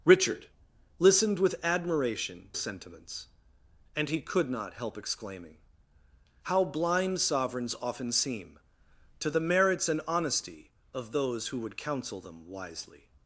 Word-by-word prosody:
Richard 370 +1 +7 0.5
listened 195 +3 +7
with 185 -2 +1
admiration 140 - -1
sentiments; 95 -6 -7 0.7
and 150 -1 0
he 160 0 -1
could 170 +1 0
not 105 -6 -5
help 115 -1 -7
exclaiming, 95 -6 -7 0.9
"How 190 +1 +3
blind 180 +2 0
sovereigns 125 -7 0
often 120 0 -5
seem 115 -6 0 0.6
to 155 - -1
the 160 +1 +1
merits 185 +1 +4
and 155 -1 0
honesty 160 - -1 0.2
of 120 -4 -7
those 125 -5 -2
who 130 - -5
would 110 -2 -8
counsel 135 -10 -5
them 80 -2 -18
wisely!" 90 -3 -12
135 Hz, 125 wpm, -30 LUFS, 110-175 Hz, 0.9 s, Richard